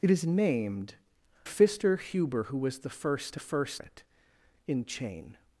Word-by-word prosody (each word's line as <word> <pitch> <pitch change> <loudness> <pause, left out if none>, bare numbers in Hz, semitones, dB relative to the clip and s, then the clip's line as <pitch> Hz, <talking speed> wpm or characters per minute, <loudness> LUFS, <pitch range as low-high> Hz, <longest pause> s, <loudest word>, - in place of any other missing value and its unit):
It 195 - +4
is 180 -3 +5
named 110 - +1 0.5
Pfister 205 -2 +5
Huber 165 - -1
who 135 +3 -5
was 135 0 -2
the - - -9
first 145 -2 -3
to - - -8
first 145 -3 -3
it, - - -18 0.6
in 130 -4 -1
Chain. 105 -11 -8
140 Hz, 150 wpm, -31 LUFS, 120-190 Hz, 0.6 s, is